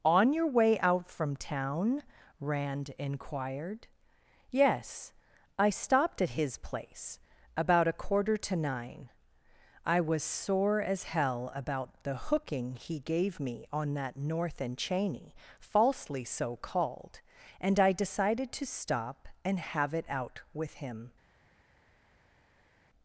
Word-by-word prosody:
"On 185 - +7
your 325 +1 +3
way 225 -6 +6
out 180 0 +3
from 150 -4 -2
town?" 150 - -1 0.4
Rand 145 -1 -2
inquired. 140 - -5 0.6
"Yes. 275 +2 +2 0.5
I 205 +1 +7
stopped 260 - +3
at 165 -2 -1
his 145 -6 0
place, - - -8 0.4
about 170 0 +6
a 165 - -2
quarter 205 +2 +2
to 200 -2 -2
nine. 135 -5 -4 0.8
I 170 +1 +4
was 160 -3 +1
sore 200 +2 +2
as 195 -2 -1
hell 130 -6 0
about 135 -1 -5
the 140 -1 -2
hooking 130 - -2
he 160 +3 -7
gave 170 +4 -1
me 125 -4 -5
on 150 -1 -1
that 135 -2 -4
North 160 +3 -3
and 125 0 -4
Cheney, 195 +2 -2 0.2
falsely 210 - +2
so 120 +1 -3
called, - - -3 0.4
and 195 +2 +2
I 190 0 +8
decided 205 +6 0
to 280 - -4
stop - - -3 0.2
and 190 0 +1
have 150 -3 -1
it 165 0 -1
out 130 -3 -5
with 155 0 -5
him. 120 -4 -9
160 Hz, 130 wpm, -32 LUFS, 140-200 Hz, 0.8 s, I